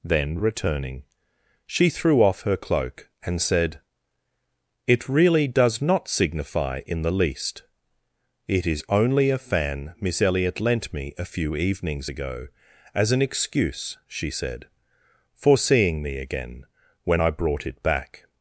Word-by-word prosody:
Then 75 +3 0
returning, 70 - -2 0.6
she 175 0 +3
threw 155 -5 +4
off 95 -2 +3
her - - 0
cloak 60 - -4
and 85 -1 -3
said: 85 -2 +1 1.1
"It 125 -1 +4
really 155 +2 +5
does 120 -2 +3
not 180 +5 +2
signify 65 0 -1
in 85 -2 -4
the 80 - +1
least; 90 -6 -1 0.8
it 95 -2 0
is 80 -2 -1
only 130 +7 +4
a 135 - +2
fan 75 - -3
Miss 90 -4 -1
Elliot 90 -1 +2
lent 115 0 0
me 70 -2 -7
a 90 - -5
few 80 -5 -4
evenings 85 -4 -3
ago 65 -2 -8 0.5
as 105 +3 +3
an 130 +1 +3
excuse, 135 - -1
she - - -5
said, - - -6 0.7
for 145 -1 +6
seeing 105 - +4
me 70 -2 -5
again 65 -1 -8 0.4
when 85 -1 +2
I 80 0 +3
brought 75 -2 -3
it - - -9
back." - - -2
90 Hz, 145 wpm, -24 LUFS, 75-120 Hz, 1.1 s, for